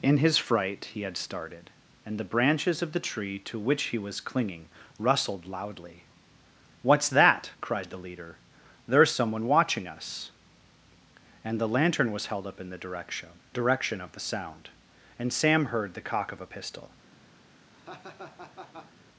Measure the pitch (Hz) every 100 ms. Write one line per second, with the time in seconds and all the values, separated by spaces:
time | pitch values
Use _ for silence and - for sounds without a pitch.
0 | 131 143 156 - - 113 95 98 - 107
1 | 98 87 - 95 80 85 87 - _ _
2 | 107 107 98 113 131 156 185 165 165 170
3 | - - 101 98 - 113 107 143 - 113
4 | 101 98 - 131 107 85 80 - - -
5 | 110 139 - 98 87 92 104 87 87 87
6 | - - _ - - _ - - 123 143
7 | - 135 170 107 - - - 107 90 92
8 | 90 87 85 - - - - - - 135
9 | 156 - 117 110 117 147 165 - 87 78
10 | - - - - _ - - _ _ -
11 | _ - - - 113 110 110 123 170 160
12 | 120 104 - 101 95 - 92 90 92 90
13 | 85 - 85 87 - 123 120 127 - 101
14 | 90 - - 107 85 80 - - _ -
15 | - - 123 - 156 160 131 117 101 90
16 | - 110 101 92 92 - - - - -
17 | - - - - - - - - - 170
18 | 190 160 185 - 165 - 160 165 165 -
19 | -